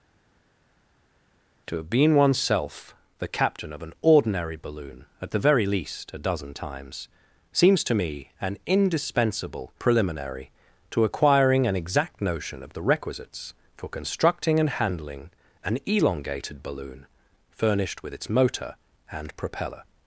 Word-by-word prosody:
To 85 Hz, -, -4 dB
have 80 Hz, +1 st, -10 dB
been 150 Hz, +6 st, +5 dB
oneself 140 Hz, -3 st, +2 dB, 0.2 s
the -, -, -5 dB
captain 75 Hz, -, -2 dB
of 75 Hz, -, -12 dB
an 80 Hz, 0 st, -11 dB
ordinary 105 Hz, -, +5 dB
balloon 70 Hz, -5 st, -12 dB
at -, -, -9 dB
the -, -, 0 dB
very 135 Hz, -7 st, +5 dB
least 95 Hz, -8 st, -4 dB
a -, -, -9 dB
dozen 75 Hz, -7 st, -4 dB
times 70 Hz, -2 st, -9 dB, 0.4 s
seems 185 Hz, 0 st, +6 dB
to 120 Hz, -, +2 dB
me 75 Hz, -7 st, -3 dB
an 100 Hz, +1 st, -4 dB
indispensable 150 Hz, -, 0 dB
preliminary 75 Hz, -, 0 dB, 0.4 s
to 115 Hz, -, +3 dB
acquiring 135 Hz, +1 st, +5 dB
an 95 Hz, -, +1 dB
exact 95 Hz, -, -1 dB
notion 85 Hz, -6 st, -4 dB
of -, -, -16 dB
the -, -, -8 dB
requisites -, -, -2 dB, 0.2 s
for -, -, -10 dB
constructing 165 Hz, -1 st, +1 dB
and 155 Hz, -1 st, +2 dB
handling 80 Hz, -, -4 dB, 0.3 s
an 110 Hz, +6 st, -1 dB
elongated 75 Hz, -, -1 dB
balloon 70 Hz, -1 st, -10 dB, 0.4 s
furnished 100 Hz, -5 st, -1 dB
with -, -, -9 dB
its -, -, -9 dB
motor 125 Hz, +3 st, +1 dB, 0.4 s
and 75 Hz, -1 st, -9 dB
propeller. -, -, -7 dB
95 Hz, 130 wpm, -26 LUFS, -, 0.4 s, seems